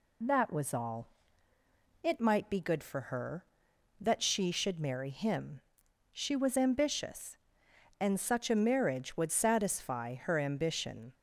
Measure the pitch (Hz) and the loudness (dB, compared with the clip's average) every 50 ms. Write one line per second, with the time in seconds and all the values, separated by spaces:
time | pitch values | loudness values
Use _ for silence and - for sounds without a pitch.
0 | _ _ _ _ 226 247 277 262 226 - 175 147 139 - - 123 117 117 113 113 | _ _ _ _ 0 2 4 4 4 2 0 -2 -2 0 -2 -2 -2 -2 -4 -6
1 | 117 - _ _ _ _ _ _ _ _ _ _ _ _ _ _ _ _ _ _ | -10 -12 _ _ _ _ _ _ _ _ _ _ _ _ _ _ _ _ _ _
2 | - 330 330 - 233 226 214 202 - - 196 196 165 - 165 147 - - - 139 | -2 -2 0 2 2 4 4 2 0 -2 -4 -2 0 0 0 0 -2 -6 -8 -8
3 | 127 - 131 123 120 120 139 175 - _ _ _ _ _ _ _ _ _ _ _ | -6 -4 -6 -4 -4 -4 -6 -8 -12 _ _ _ _ _ _ _ _ _ _ _
4 | 185 214 226 - - - - - 190 175 170 - - 202 185 160 151 139 127 127 | 0 0 2 2 0 -2 0 2 0 0 0 0 -2 -2 -2 -2 -2 -2 -2 -2
5 | 135 139 135 - 190 220 190 139 135 139 147 139 _ _ _ _ _ _ _ _ | -4 -6 -6 -2 0 0 0 0 -4 -8 -12 -16 _ _ _ _ _ _ _ _
6 | _ _ _ - - - 285 262 269 269 247 262 262 262 254 262 294 294 - - | _ _ _ -8 -2 -2 0 2 2 2 4 4 4 4 4 4 2 2 2 -4
7 | - - - - - - - _ _ _ _ _ _ _ - - - - _ _ | -6 -8 -10 -12 -16 -16 -16 _ _ _ _ _ _ _ -20 -20 -20 -20 _ _
8 | 190 202 196 190 - - 247 240 - - 233 214 208 233 262 269 240 156 131 131 | 0 0 0 0 0 0 0 0 2 2 2 4 4 4 4 4 2 2 0 -2
9 | 131 - - - 165 156 - - - 220 226 226 208 175 - - - - 127 120 | -6 -6 -2 -2 -2 0 0 2 4 4 4 4 2 0 -2 -4 -4 -4 -4 -4
10 | 117 120 127 127 - - 170 151 143 143 143 139 160 165 156 - - 127 107 107 | -4 -6 -8 -6 -2 0 0 0 2 0 0 0 0 -2 0 -2 -6 -6 -8 -10
11 | 110 123 - _ | -14 -16 -18 _